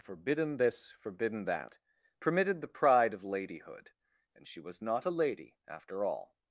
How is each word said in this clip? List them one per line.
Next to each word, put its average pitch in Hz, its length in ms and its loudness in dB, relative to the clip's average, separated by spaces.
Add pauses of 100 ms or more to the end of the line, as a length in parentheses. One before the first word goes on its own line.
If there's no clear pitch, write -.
Forbidden 143 560 -4
this, 120 340 2
forbidden 107 540 -4
that; 80 320 -4 (420)
permitted 180 420 2
the 143 60 -8
pride 123 460 6
of 98 100 -10
ladyhood. 98 680 -6 (440)
And 71 120 -20
she - 120 -12
was 82 220 -12
not 113 240 0
a 180 60 0
lady, 139 460 -2 (100)
after 95 360 -6
all. 69 320 -2 (160)